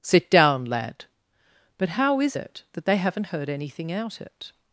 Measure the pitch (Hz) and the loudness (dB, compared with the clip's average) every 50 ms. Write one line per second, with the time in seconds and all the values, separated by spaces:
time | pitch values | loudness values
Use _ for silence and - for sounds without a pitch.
0 | - - - 170 - _ - 175 156 147 139 131 123 117 120 120 113 110 - - | 0 4 4 4 4 _ 6 8 8 6 4 0 -4 -4 -4 -4 -4 -8 -12 -16
1 | - _ _ _ _ _ _ _ _ _ _ _ _ _ _ - 190 170 170 226 | -20 _ _ _ _ _ _ _ _ _ _ _ _ _ _ -6 -6 -4 -2 0
2 | 269 277 277 269 285 285 - - - - _ - _ _ - 170 - - 196 196 | 0 2 2 0 0 -2 -2 -6 -10 -10 _ -20 _ _ -14 -6 -2 0 0 2
3 | 180 196 - 214 208 - - 156 143 139 143 143 143 143 - - 165 165 170 202 | 0 -2 -2 -4 -8 -6 -6 -6 -6 -6 -6 -8 -8 -10 -10 -10 -10 -8 -6 -8
4 | 226 220 - - - - _ _ - - _ _ _ _ | -8 -10 -12 -14 -18 -18 _ _ -20 -20 _ _ _ _